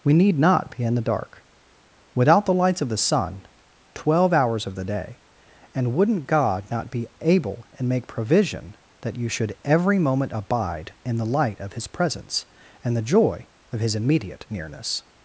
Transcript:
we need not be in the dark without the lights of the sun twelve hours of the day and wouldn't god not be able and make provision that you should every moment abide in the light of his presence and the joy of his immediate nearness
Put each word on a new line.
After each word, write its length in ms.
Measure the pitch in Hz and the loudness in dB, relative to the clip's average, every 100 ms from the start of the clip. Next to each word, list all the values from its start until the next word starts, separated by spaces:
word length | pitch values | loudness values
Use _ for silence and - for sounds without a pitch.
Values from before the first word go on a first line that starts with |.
we 100 | 143 | 4
need 260 | 156 202 151 | 6 6 4
not 360 | 165 185 - | 4 2 -2
be 80 | - | -6
in 120 | 117 | -2
the 60 | 120 | 0
dark 440 | 113 107 - - _ _ _ _ _ _ _ | 0 -4 -6 -18 _ _ _ _ _ _ _
without 300 | 127 123 185 | 0 4 4
the 80 | 208 | 4
lights 280 | 180 185 180 | 2 2 0
of 80 | 131 | -2
the 80 | 110 | -2
sun 480 | - 143 87 98 - _ _ _ _ | 0 0 -2 -8 -16 _ _ _ _
twelve 400 | - 151 160 185 | -4 0 2 4
hours 320 | 165 123 113 | 4 2 0
of 100 | 107 | -4
the 80 | 95 | -6
day 360 | 95 104 82 127 _ _ _ - - | -4 -4 -6 -14 _ _ _ -20 -10
and 180 | 135 123 | -4 -2
wouldn't 340 | 131 208 202 131 | 2 0 0 0
god 380 | 156 120 95 98 | 2 2 0 -4
not 200 | 117 - | -8 -6
be 160 | 120 113 _ | -8 -8 _
able 440 | 156 185 113 95 - - | 2 2 0 -10 -16 -6
and 100 | 123 | -2
make 200 | 127 - | -2 -4
provision 680 | - 110 175 180 71 85 - _ _ | -6 2 2 2 -4 -12 -18 _ _
that 160 | 120 117 | -8 -4
you 120 | 117 | -4
should 260 | - 107 - | -2 -4 -4
every 360 | - 165 180 202 | 2 2 4 2
moment 320 | 147 131 135 | 2 0 -2
abide 600 | 107 101 120 92 82 101 - | -4 -2 -2 -2 -6 -12 -12
in 120 | 127 117 | -4 -2
the 80 | |
light 360 | 113 139 131 95 | 0 0 0 -2
of 140 | 98 | -10
his 140 | - - | -10 -12
presence 580 | - 175 - - - - _ - - | -4 -4 -4 -8 -10 -10 _ -20 -8
and 100 | 123 | -4
the 60 | 117 | -2
joy 460 | 113 196 156 87 - _ _ | 2 4 4 0 -14 _ _
of 80 | 117 | -4
his 140 | 113 | -2
immediate 500 | 107 117 156 95 - - | 0 0 0 -2 -14 -10
nearness 540 | 101 80 69 - - _ _ | -10 -8 -10 -8 -8 _ _